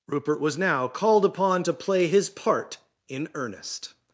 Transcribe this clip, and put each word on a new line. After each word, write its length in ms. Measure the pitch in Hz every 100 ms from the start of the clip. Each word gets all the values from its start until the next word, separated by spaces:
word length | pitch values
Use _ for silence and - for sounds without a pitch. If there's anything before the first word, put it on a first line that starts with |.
| -
Rupert 340 | 143 147 151
was 160 | 151 143
now 300 | 185 143 127
called 360 | - 214 214
upon 400 | 190 - 190 185
to 100 | 175
play 340 | - - 185 170
his 220 | 196 185
part 480 | - 226 127 - - _ _ _
in 180 | 135 160
earnest. 580 | 151 120 92 - - - _ _